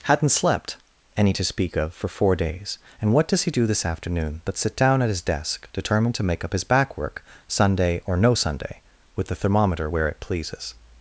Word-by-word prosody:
Hadn't 145 +1 +4
slept, - - +2 0.4
any 100 -2 +4
to 95 - -2
speak 90 -1 -2
of 80 +2 -1
for - - -5
four 95 -2 +2
days, 90 +4 -5 0.2
and 105 0 +2
what 155 +2 +5
does 195 -1 +3
he 175 - -1
do 125 -5 +2
this 110 -2 +1
afternoon 80 -2 -4
but 95 - -5
sit 110 - -1
down 130 0 +4
at 120 - +2
his 95 -5 -2
desk, 80 -3 -3
determined 115 +3 +1
to - - -2
make 85 -3 -1
up 85 - -7
his 95 -2 0
back 130 +6 +2
work, - - -7 0.2
Sunday 95 -4 +2
or 90 -2 -1
no 120 +6 +6
Sunday, 80 - -2 0.3
with - - -3
the - - -4
thermometer 100 -6 +1
where 80 0 0
it 75 - -7
pleases. 80 -6 -6
95 Hz, 215 wpm, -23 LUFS, 85-115 Hz, 0.4 s, no